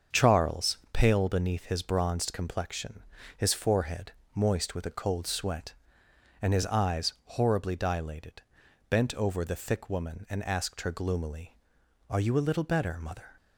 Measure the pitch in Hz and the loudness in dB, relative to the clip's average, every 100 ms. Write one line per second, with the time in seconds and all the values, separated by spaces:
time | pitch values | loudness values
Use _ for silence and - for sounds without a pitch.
0 | _ - 123 101 78 78 - - - - | _ 4 6 6 4 0 -4 -4 -2 6
1 | 117 104 95 92 90 87 - 90 - 92 | 6 6 2 2 0 -2 -4 -6 0 0
2 | 87 87 - - 87 - 85 - - - | 2 0 -4 -4 -4 -4 -6 -8 -10 -14
3 | - - - - 98 - - 101 80 85 | -20 -20 -20 -2 0 0 2 2 2 -6
4 | - - _ 101 104 92 - 90 87 - | -10 -18 _ 0 2 2 -2 -6 -6 -4
5 | 101 87 85 - 98 80 - - _ _ | -2 -2 -4 -4 -4 -6 -8 -20 _ _
6 | _ _ _ _ 98 98 90 107 95 82 | _ _ _ _ 2 2 2 2 2 0
7 | 82 - - - 120 104 92 90 92 87 | -4 -8 -10 0 2 2 0 -2 0 0
8 | 80 78 - - _ _ - _ _ 107 | -4 -10 -14 -20 _ _ -20 _ _ 2
9 | 123 - 104 90 85 87 - - - 95 | 2 0 -2 0 -4 -4 -4 -4 -2 -4
10 | 82 85 - 101 101 92 - - 90 85 | -4 -10 -6 -6 -2 -2 -4 -6 -8 -4
11 | 92 90 80 78 85 _ _ _ _ _ | -2 -2 -2 -8 -14 _ _ _ _ _
12 | _ 101 104 135 147 156 160 165 92 82 | _ 0 2 2 2 -2 0 0 0 -6
13 | 82 90 - - _ | -8 -12 -16 -20 _